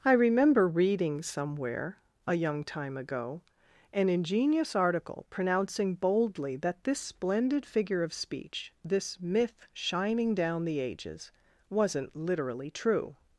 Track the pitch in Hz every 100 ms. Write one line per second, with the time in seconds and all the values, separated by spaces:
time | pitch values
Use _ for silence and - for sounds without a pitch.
0 | 269 254 240 233 294 240 185 165 185 202
1 | 165 147 - - 143 147 127 120 147 -
2 | _ _ - 170 160 147 147 156 139 135
3 | 127 131 120 160 _ _ _ _ _ 202
4 | 190 180 165 208 277 320 311 202 180 175
5 | - - - - 185 185 196 - 196 180
6 | 185 208 233 180 139 131 175 - - -
7 | - - 185 202 254 294 - 220 196 185
8 | 170 - - 139 - - - _ 160 196
9 | - - 175 208 240 _ - - - 175
10 | 202 233 233 196 165 170 165 151 127 78
11 | 85 80 - _ _ _ _ 202 202 147
12 | 131 151 165 175 131 120 143 - 233 185
13 | - 143 _